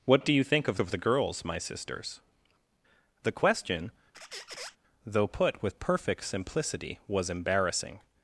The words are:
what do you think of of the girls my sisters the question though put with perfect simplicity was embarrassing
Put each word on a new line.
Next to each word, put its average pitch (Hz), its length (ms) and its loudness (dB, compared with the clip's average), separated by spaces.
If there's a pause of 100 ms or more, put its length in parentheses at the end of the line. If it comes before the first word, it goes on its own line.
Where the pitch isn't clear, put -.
what 135 200 8
do 151 80 4
you 139 100 6
think 147 240 2
of 104 120 0
of 92 120 0
the 98 60 -2
girls 113 460 0
my 85 160 -4
sisters - 640 -10 (1000)
the 185 100 0
question 95 580 0 (1120)
though 104 220 2
put - 360 -2
with 101 160 -2
perfect - 460 -2
simplicity - 840 -6
was 95 220 0
embarrassing 90 720 0 (220)